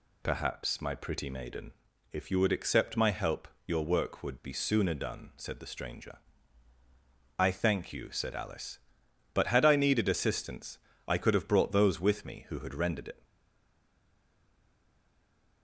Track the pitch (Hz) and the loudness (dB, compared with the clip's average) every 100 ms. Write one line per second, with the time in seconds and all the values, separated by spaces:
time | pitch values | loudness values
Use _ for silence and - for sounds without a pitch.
0 | _ _ - 73 71 - - - 73 69 | _ _ -4 -2 -2 -4 -8 -4 -4 -6
1 | - 87 69 65 62 58 53 - _ _ | -6 -6 -6 -8 -8 -10 -12 -18 _ _
2 | _ 80 - 92 95 90 - 113 - - | _ -10 0 2 4 2 2 2 2 2
3 | 110 90 92 80 - _ - 82 78 87 | 0 2 0 0 -6 _ -2 0 2 2
4 | 73 - 73 65 67 69 - 107 95 73 | 0 -6 -8 -8 -10 -8 0 2 2 0
5 | 65 57 - - - 64 - - 64 58 | -6 -8 -14 -12 -10 -10 -10 -10 -10 -10
6 | - - _ _ _ - _ _ _ _ | -16 -18 _ _ _ -20 _ _ _ _
7 | _ _ _ - 95 92 110 101 78 65 | _ _ _ 0 0 2 0 0 -4 -10
8 | 53 - 67 58 52 50 - - _ _ | -8 -6 -6 -6 -8 -10 -14 -14 _ _
9 | _ _ _ - 90 123 151 147 143 123 | _ _ _ 0 2 4 6 4 4 4
10 | 95 90 113 - - 64 - - _ _ | 2 2 0 -2 -8 -12 -12 -18 _ _
11 | - 90 113 98 - 101 - 101 104 80 | -2 2 4 2 4 4 6 6 4 4
12 | 95 101 - 53 - 71 - 69 87 73 | 2 0 -6 -12 -8 -6 -6 -2 0 -2
13 | - - _ _ _ _ _ _ _ _ | -8 -14 _ _ _ _ _ _ _ _
14 | _ _ _ _ _ _ _ _ _ _ | _ _ _ _ _ _ _ _ _ _
15 | _ _ _ _ _ _ | _ _ _ _ _ _